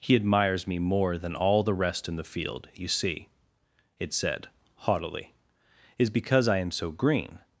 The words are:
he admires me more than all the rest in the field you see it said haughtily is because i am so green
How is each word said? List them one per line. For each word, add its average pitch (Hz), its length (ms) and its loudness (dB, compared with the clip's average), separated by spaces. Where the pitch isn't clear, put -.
he 127 120 6
admires 101 500 4
me 90 140 -2
more 90 400 2
than 85 160 -6
all 98 260 4
the 101 140 2
rest 90 320 -2
in 85 80 -4
the 80 80 -6
field - 500 -8
you 87 140 -10
see - 420 -4
it 90 160 -6
said - 320 -4
haughtily 85 600 -4
is 120 100 4
because 120 380 2
i 101 100 2
am 90 140 -2
so 85 180 -6
green 82 480 -2